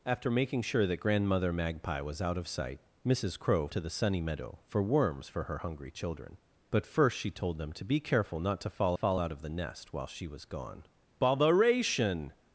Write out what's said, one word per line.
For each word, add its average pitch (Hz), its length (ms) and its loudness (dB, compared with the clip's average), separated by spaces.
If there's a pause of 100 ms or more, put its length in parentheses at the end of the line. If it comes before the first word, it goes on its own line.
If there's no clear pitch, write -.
After 123 260 0
making 123 320 2
sure 107 240 2
that 87 100 0
Grandmother 98 560 2
Magpie 82 480 -2
was 76 220 -4
out 87 140 0
of 87 100 -6
sight, 67 320 -6 (240)
Missus 120 340 0
Crow 82 300 2
to - 140 -4
the 80 80 -6
Sunny 98 320 0
Meadow 73 440 -4
for 104 160 0
worms 98 460 2
for 80 160 -6
her - 160 -6
hungry 71 340 -8
children, 80 460 -8 (320)
but 113 160 2
first 135 320 2
she 101 140 -4
told 87 260 -4
them 78 160 -6
to - 120 -10
be 135 140 0
careful 107 400 0
not 92 220 0
to - 80 -6
fall 90 280 0
fall 95 260 2
out 85 120 -2
of 73 120 -10
the 80 60 -6
nest 80 440 -6
while 67 160 -6
she - 180 -10
was 73 180 -12
gone. 67 420 -10 (340)
"Botheration!" 139 1120 4 (220)